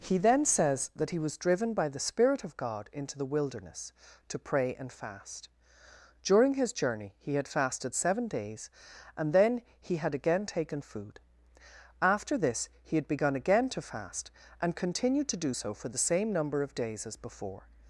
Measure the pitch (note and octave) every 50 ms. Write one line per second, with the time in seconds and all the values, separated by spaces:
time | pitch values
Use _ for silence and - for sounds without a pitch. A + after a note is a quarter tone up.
0 | - - F#3 F#3 F3 A3 B3+ C#4+ D4+ - - - E3+ C#3+ C3+ C3 - - _ D3
1 | D#3 D#3 F3+ E3 D#3 D3+ - - - F3+ F3+ F3+ A3+ A#3 A3 G3 E3 D3 C3+ C#3
2 | - - - - A#3 C4 C#4 C4 - E3 - - C3+ A#2 A2 G#2 G#2+ - - C#3+
3 | C#3+ C3+ - C#3 C#3 C3 C#3+ D3+ D3 C3+ B2+ A2 F#2 D#2+ - - - - _ _
4 | - - - - _ _ - C#3 _ - - C#3 B2+ B2+ - - C3 B2+ - -
5 | C3 A2 G2 G2 - - - - - - _ _ _ _ _ - - - - -
6 | - - _ _ - - F#3+ G#3+ B3+ C#4 C4+ C4+ C4 G#3+ - - D3+ B2+ A2+ G#2+
7 | G#2 G2 - _ _ D3 C#3+ C#3+ C#3 - - D#3 C3+ C3 - - - B2+ - -
8 | - F3 G3 A#3 A#3+ G#3+ D#3+ A#2+ G#2 G#2 A2 A2 - - _ - - - - -
9 | - - _ - D#3 D3+ D3+ F#3 G#3 A#3 B3 A#3+ - _ _ _ - - F3+ D#3
10 | D#3+ D#3+ D3 C3+ - E3 E3 F#3+ G#3+ G3 - F3+ D#3 - D#3 D3 - - - G#2+
11 | G2+ G#2+ - - - _ _ _ _ _ _ - - - - - - - - _
12 | F3 F#3 G3+ G#3 - - D4+ B3+ E3+ C3 A2+ - - - _ - _ - D#3+ D#3
13 | C#3 - D#3 C3+ D#3 C#3+ C#3 C3 B2 F#3 F#3+ A3+ C4 B3+ - E3+ - - - A2
14 | G2+ F2 - - - - _ - - - - _ - E3+ E3+ - G3 F3+ F3 -
15 | - B3+ C4+ C#4+ C#4+ - - F3 E3 C3+ B2 - - G#2 G#2+ - - B2+ G#2 B2
16 | - - E3+ F3+ G#3+ A3+ G3+ E3+ D3+ D3 C#3+ C#3+ C#3+ C#3 - - A#2+ A2+ A2 G2+
17 | - A2+ - - - A#2 - - A2 G2 F#2+ G2+ - - - - -